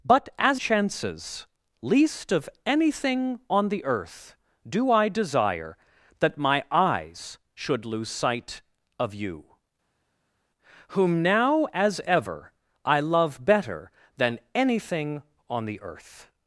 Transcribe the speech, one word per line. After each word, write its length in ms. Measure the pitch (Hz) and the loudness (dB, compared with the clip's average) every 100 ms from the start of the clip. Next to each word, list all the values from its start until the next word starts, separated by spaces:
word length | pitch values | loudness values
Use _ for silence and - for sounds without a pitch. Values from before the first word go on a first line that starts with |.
But 260 | - 262 - - | 6 4 4 0
as 220 | 247 262 | 0 2
chances, 880 | - 214 202 - 101 80 - - - _ _ _ | 2 2 2 -2 -6 -6 -12 -14 -16 _ _ _
least 500 | 113 247 302 - - | 2 4 4 0 -2
of 180 | 175 - _ - | -2 -2 _ 0
anything 760 | 294 320 - 269 254 254 240 _ | 2 2 0 -2 -2 -2 -6 _
on 200 | 196 202 | 0 0
the 140 | 196 | -2
earth 520 | 135 113 - - - _ _ _ 117 | -2 -2 -4 -16 -20 _ _ _ -6
do 240 | 160 262 | -2 2
I 160 | 220 214 | 2 2
desire 720 | 202 185 127 104 87 80 - _ _ _ _ | -2 0 2 2 -2 -8 -16 _ _ _ _
that 180 | 160 147 | -2 0
my 260 | 143 139 - | 0 0 2
eyes 680 | 160 185 101 80 85 - - _ | 2 2 0 -6 -16 -18 -18 _
should 320 | - - 127 113 | -12 -4 -4 -2
lose 240 | 110 113 | -6 -6
sight 520 | - 131 120 - - _ _ _ - | -2 -2 -2 -8 -20 _ _ _ -6
of 160 | 120 | -6
you, 300 | 101 104 78 - _ _ _ _ _ _ _ _ _ _ _ _ - _ | -4 -8 -8 -16 _ _ _ _ _ _ _ _ _ _ _ _ -20 _
whom 340 | 190 180 170 | 0 2 2
now 420 | 170 208 254 311 302 | 2 2 2 2 0
as 280 | 175 208 180 | 0 0 0
ever 520 | - 175 101 78 - _ _ _ | 0 0 0 -12 -14 _ _ _
I 160 | 131 147 | 0 0
love 420 | 151 170 165 131 | 2 2 0 -2
better 480 | 127 208 123 80 92 _ _ - | 2 2 0 -12 -14 _ _ -2
than 220 | 120 117 _ | -2 -2 _
anything 680 | 240 262 226 - 165 147 147 _ _ _ | -2 0 0 -2 -4 -4 -8 _ _ _
on 160 | 120 | -4
the 160 | 110 104 | -4 -8
earth." 500 | 92 80 - - - _ | -10 -14 -20 -20 -20 _